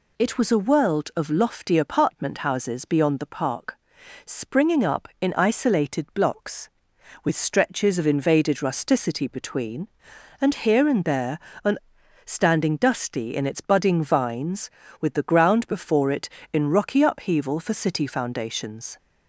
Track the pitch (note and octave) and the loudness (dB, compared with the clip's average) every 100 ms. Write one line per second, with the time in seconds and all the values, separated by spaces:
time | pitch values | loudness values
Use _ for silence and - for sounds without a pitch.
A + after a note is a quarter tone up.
0 | _ _ A#3+ - A3 A3+ G3+ D4 A3+ D3+ | _ _ -2 0 2 2 4 4 4 0
1 | - - D3+ D#3 A#3 - - D#3+ D3 - | -2 -4 -2 0 0 -2 0 2 2 2
2 | D4+ _ C#3 - D3 C3 B2 A#2+ - D#3+ | 2 _ -8 -4 -4 -2 -4 -6 -2 2
3 | D3+ C#3 D3 - D3+ A2+ - - _ _ | 2 0 -6 -4 -4 -4 -10 -18 _ _
4 | - - - - - B3+ D#4 D#4+ F#3 C3+ | -20 -20 -10 -8 0 2 2 2 2 -2
5 | - _ F#3 - F#3+ - B3+ F3+ D3 - | -6 _ -2 2 0 2 2 2 0 -4
6 | D3+ F#3+ E3 - - - - _ _ _ | -6 0 -2 -2 -10 -12 -12 _ _ _
7 | - - - - - G3+ - - G#3 F3+ | -20 -6 -4 -2 0 0 0 0 0 2
8 | D3+ C#3+ D3 D#3+ D#3 C#3+ C3+ - - C4 | 2 2 4 4 2 0 -2 -4 0 0
9 | - - C3 B2 - C#3+ A2+ B2 G3+ _ | 0 -4 -6 -6 -6 -6 -6 -8 -12 _
10 | - - - - C#4 - A3+ A3 D4 A#3+ | -20 -20 -20 -2 0 0 2 4 4 2
11 | E3+ C3+ B2 D3+ - - G#3 G#3 _ _ | 0 -2 -2 -8 -12 -4 -2 -2 _ _
12 | _ _ - - E3+ D#3+ D#3 D3+ C4 - | _ _ -10 0 2 2 2 2 0 0
13 | - C#3 A2+ C#3 C#3 - - G3 G3 E3+ | -4 -6 -6 -4 -4 -4 0 2 2 0
14 | D3+ D3 A#2+ A#2 D#3 G3 - _ - - | 2 0 0 -4 -6 -6 -10 _ -20 -4
15 | D#3 - - E3 E3 A3+ - G#3 - D3+ | -2 -2 2 4 4 2 0 -8 0 0
16 | C#3 C#3+ - - - D#3 D3 F3+ - C#4 | 0 -2 -6 -16 -4 0 2 2 2 2
17 | D4 - - D#3+ C3 D#3 - A3 F#3+ - | 2 0 -2 -2 0 -4 -4 -2 -2 -2
18 | C#3+ C#3+ B2 B2 A2+ - A2 A2 - - | -4 -2 -4 -6 -6 -6 -8 -10 -14 -14
19 | _ _ | _ _